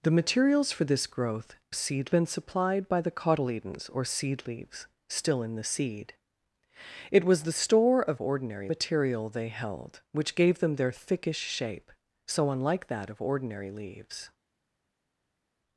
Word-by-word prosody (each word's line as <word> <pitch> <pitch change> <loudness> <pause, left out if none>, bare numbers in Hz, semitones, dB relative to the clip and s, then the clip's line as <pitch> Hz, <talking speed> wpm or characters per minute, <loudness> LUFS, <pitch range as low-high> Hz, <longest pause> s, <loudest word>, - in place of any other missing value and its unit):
The 160 - +4
materials 260 - +5
for - - 0
this 140 -3 +2
growth 115 -2 -5 0.2
seed 135 -2 -2
been 170 -1 +4
supplied 190 +3 -1
by 180 -2 +2
the 175 - -2
cotyledons 130 - -1
or 130 0 -3
seed 135 +1 -2
leaves, 120 -1 -10 0.2
still 135 -7 0
in 115 0 -6
the 110 0 -8
seed: 110 -8 -3 1.0
it 200 -1 +7
was 180 -4 +5
the 165 -1 -1
store 240 +3 +6
of 155 -4 -2
ordinary 125 -8 -4
material 135 -9 0
they 115 +1 -5
held 110 - -9
which 150 0 -2
gave 175 0 +5
them 165 -4 +1
their 130 -3 0
thickish 170 +3 -3
shape, - - -5 0.3
so 145 -2 +1
unlike 150 +8 -1
that 110 -3 -6
of 105 - -15
ordinary 115 -8 -4
leaves. 105 +1 -12
140 Hz, 150 wpm, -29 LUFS, 115-170 Hz, 1.0 s, it